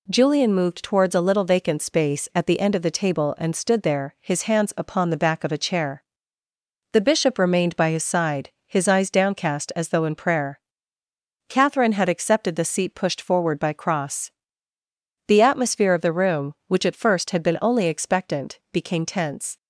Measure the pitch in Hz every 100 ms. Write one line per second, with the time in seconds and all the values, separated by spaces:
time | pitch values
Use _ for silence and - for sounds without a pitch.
0 | - 208 269 285 240 190 180 - - 202
1 | 190 185 180 202 180 180 175 151 - 165
2 | 147 143 - 180 170 175 190 196 165 -
3 | 190 165 147 - 165 - - 226 175 143
4 | 139 _ - 180 - 220 208 - 156 190
5 | 175 156 160 160 151 151 - 175 147 139
6 | _ _ _ _ _ _ _ _ _ 220
7 | 202 311 269 240 180 180 175 - 160 160
8 | - 180 165 143 127 _ _ 196 180 190
9 | 190 190 196 196 165 147 - - 165 170
10 | 160 156 - 165 139 143 _ _ _ _
11 | _ _ _ _ _ 262 285 277 233 202
12 | 180 170 - 220 185 165 165 - 185 -
13 | 185 - - 180 170 147 156 151 - 156
14 | 139 - - _ _ _ _ _ _ _
15 | _ _ - 208 240 269 240 - 196 175
16 | 175 165 190 156 139 - _ 185 185 -
17 | 233 180 - 180 165 165 226 247 175 156
18 | - 185 - 147 131 - _ 175 - 170
19 | 165 196 156 135 - -